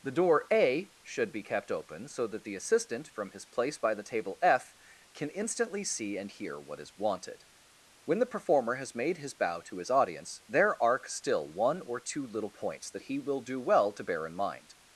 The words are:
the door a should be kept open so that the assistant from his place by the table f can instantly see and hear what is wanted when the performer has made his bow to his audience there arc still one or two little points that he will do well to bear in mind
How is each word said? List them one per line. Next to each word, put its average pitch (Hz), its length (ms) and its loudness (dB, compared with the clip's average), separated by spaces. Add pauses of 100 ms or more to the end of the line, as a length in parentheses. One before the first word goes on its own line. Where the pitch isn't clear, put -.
the 139 80 -6
door 160 400 4
a 180 380 4 (140)
should 113 280 -2
be 104 120 -6
kept 107 280 -2
open 85 360 -6
so 127 180 -4
that 104 180 -8
the 101 120 -8
assistant 135 540 -2
from 98 220 -8
his 98 140 -14
place - 320 -2
by 110 160 2
the 104 100 -4
table 104 380 -4
f 147 320 4 (400)
can 147 160 -6
instantly 202 540 -4
see 101 340 -4
and 101 140 -6
hear 78 280 -8
what 73 200 -10
is 73 180 -16
wanted 98 480 -4 (600)
when 165 120 2
the 240 140 0
performer 127 440 2
has 131 200 -10
made 151 220 0
his 143 180 -10
bow 85 300 0
to 101 120 -10
his 87 140 -4
audience 92 580 2
there 175 320 4
arc 117 260 4
still 90 400 0
one 117 360 2
or 120 160 -6
two - 260 -6
little 107 240 -4
points 87 400 -6
that - 140 -10
he 139 160 -4
will 139 220 -2
do 127 200 -6
well 123 320 4
to - 100 -12
bear 85 220 -2
in 80 80 -10
mind 87 400 -6 (220)